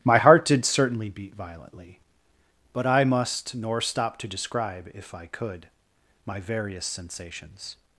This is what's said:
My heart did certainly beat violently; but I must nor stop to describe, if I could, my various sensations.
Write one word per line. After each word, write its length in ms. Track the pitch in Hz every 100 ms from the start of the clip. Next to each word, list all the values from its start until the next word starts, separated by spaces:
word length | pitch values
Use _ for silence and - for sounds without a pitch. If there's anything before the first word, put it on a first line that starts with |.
My 140 | 127
heart 300 | 117 131 160
did 180 | 160 139
certainly 460 | - - 135 117 107
beat 260 | 98 98
violently; 640 | 101 87 82 - 90 87 90 _ _ _ _ _ _ _
but 160 | 127 127
I 160 | 131
must 500 | 135 127 123 - -
nor 280 | 123 113 117
stop 360 | - - 117 -
to 100 | 104
describe, 600 | 95 - 123 107 92 90
if 200 | 104 -
I 120 | 90
could, 420 | 85 - 117 90 - _ _ _ _ _
my 140 | - 98
various 460 | 87 113 104 92
sensations. 920 | - - 87 - 85 - 80 98 - - _